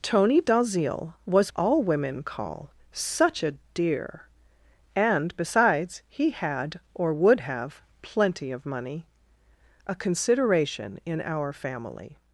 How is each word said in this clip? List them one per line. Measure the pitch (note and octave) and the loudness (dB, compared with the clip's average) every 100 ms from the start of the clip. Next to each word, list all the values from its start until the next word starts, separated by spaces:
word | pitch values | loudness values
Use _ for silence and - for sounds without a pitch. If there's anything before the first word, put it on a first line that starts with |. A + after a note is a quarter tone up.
Tony | - A3 G3+ D4+ | 2 4 6 4
Dalziel | E4 A3+ A#3+ F#3 D3 - E3 - | 4 2 2 0 -2 -4 -8 -12
was | - F#3 G3+ - | 2 4 4 0
all | F#3 D#4 | 2 2
women | F#3+ D3 C3+ C#3 | 2 0 -2 -6
call | - - G2 - - - - | -10 -8 -8 -8 -14 -20 -18
"such | - - - E4 - | -10 -8 2 0 2
a | D#3 C#3+ _ | -4 -6 _
dear!" | - E3+ C#3 - - - _ _ _ _ _ _ G3 | -2 0 -2 -4 -14 -20 _ _ _ _ _ _ 0
and, | A3+ E3+ E3 - | 2 2 0 -4
besides, | E3+ - A#3 D3+ F3 - _ | 0 4 4 2 -2 -12 _
he | - D#4 | -2 -2
had | - D#3+ C#3 C#3+ F3 _ | 0 -4 -2 -6 -10 _
or | - E3+ | -2 -2
would | D3+ F#3+ B3+ | 4 4 4
have | B2+ B2+ C3 - _ _ | 2 -6 -6 -10 _ _
plenty | - - G3+ F3 C3+ | -8 0 0 0 -8
of | B2+ C#3+ | -8 -6
money, | C3 B2+ D#3 D#3+ _ _ _ _ _ _ _ - | -6 -6 -10 -14 _ _ _ _ _ _ _ -8
a | F#3 | -4
consideration | G3 F3 - B3 B3 F3 D3 - G#2 G2 - | -2 -2 2 2 4 4 2 -4 -10 -10 -6
in | D#3+ | -6
our | - D#3 C#3+ | -4 -4 -6
family. | C#3+ C3+ B2+ A2+ A1 G2 - _ | -6 -10 -8 -10 -12 -16 -20 _